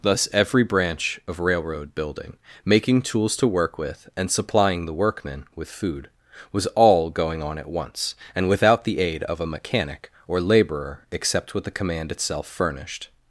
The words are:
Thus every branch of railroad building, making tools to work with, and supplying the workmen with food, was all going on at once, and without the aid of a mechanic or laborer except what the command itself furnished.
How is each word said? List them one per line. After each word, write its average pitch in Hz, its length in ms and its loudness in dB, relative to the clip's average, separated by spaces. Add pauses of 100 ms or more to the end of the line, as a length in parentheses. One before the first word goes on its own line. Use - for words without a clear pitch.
Thus 101 320 2
every 104 300 4
branch 92 640 0
of 87 120 -8
railroad 80 540 -2
building, 76 440 -8 (280)
making 110 380 4
tools 110 340 0
to 131 100 2
work 87 300 0
with, - 400 -8
and 92 140 -2
supplying 98 540 2
the 80 80 -6
workmen 78 520 -4 (100)
with 78 140 -10
food, 73 400 -6 (420)
was 98 160 -2
all 90 440 6
going 80 320 -2
on 76 160 -6
at - 100 -12
once, - 460 -6 (180)
and 92 160 0
without 107 340 6
the - 140 -2
aid 80 260 -2
of 82 160 -6
a 85 60 -2
mechanic 80 680 -6 (160)
or 90 140 0
laborer 80 600 2 (100)
except - 420 -2
what 98 120 -4
the - 60 -8
command 82 400 -4
itself - 360 -6
furnished. 71 600 -6 (220)